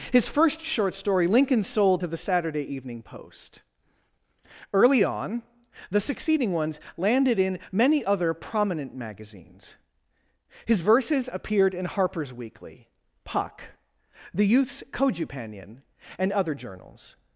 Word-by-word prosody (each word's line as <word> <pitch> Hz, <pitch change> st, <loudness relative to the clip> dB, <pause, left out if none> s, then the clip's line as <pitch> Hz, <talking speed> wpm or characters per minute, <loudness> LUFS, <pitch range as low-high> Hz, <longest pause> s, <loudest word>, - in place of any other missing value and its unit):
His 250 Hz, -3 st, +5 dB
first 320 Hz, +1 st, +2 dB
short 225 Hz, -, -1 dB
story 195 Hz, -3 st, +1 dB
Lincoln 245 Hz, +2 st, +4 dB
sold 190 Hz, -2 st, +2 dB
to 175 Hz, -, -3 dB
the 165 Hz, 0 st, -6 dB
Saturday 165 Hz, -5 st, -1 dB
Evening 130 Hz, -4 st, -9 dB
Post; -, -, -18 dB, 1.1 s
early 240 Hz, +2 st, +6 dB
on 230 Hz, +3 st, -4 dB, 0.5 s
the 205 Hz, +2 st, +3 dB
succeeding 285 Hz, -, 0 dB
ones 155 Hz, -2 st, -2 dB, 0.2 s
landed 235 Hz, +4 st, +2 dB
in 190 Hz, -1 st, +1 dB
many 255 Hz, +7 st, +3 dB
other 180 Hz, -5 st, +1 dB
prominent 175 Hz, -6 st, -3 dB
magazines. 110 Hz, -6 st, -13 dB, 0.9 s
His 225 Hz, -5 st, +2 dB
verses 255 Hz, -, +3 dB
appeared 195 Hz, -1 st, +1 dB
in 180 Hz, +1 st, -5 dB
Harper's 180 Hz, -8 st, -2 dB
Weekly, 120 Hz, -2 st, -14 dB, 0.4 s
Puck, -, -, -4 dB, 0.7 s
The 205 Hz, +3 st, +2 dB
Youth's 270 Hz, +5 st, +2 dB
Cojupanion 130 Hz, -, -4 dB, 0.3 s
and 190 Hz, +2 st, 0 dB
other 185 Hz, -7 st, 0 dB
journals. 95 Hz, -9 st, -15 dB
190 Hz, 120 wpm, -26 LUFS, 160-235 Hz, 1.1 s, early